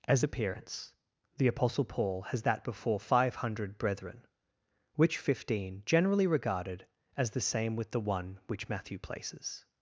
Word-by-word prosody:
As - - +6
appearance, - - -3 0.4
the 130 - +5
apostle 125 +2 +2
Paul 95 -5 -2
has 115 -3 -1
that 110 - +2
before 110 -2 -1
five 125 +3 +4
hundred 105 -3 -4
brethren, 100 -4 -3 0.7
which 160 +2 +5
fifteen 100 -7 -1
generally 190 - +5
regarded 95 - -1 0.3
as 125 -6 +1
the 130 - -1
same 115 -1 +1
with 115 0 -4
the 120 - 0
one 95 -3 -3
which - - -5
Matthew - - -5
places. - - -7
110 Hz, 145 wpm, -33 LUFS, 100-125 Hz, 0.7 s, As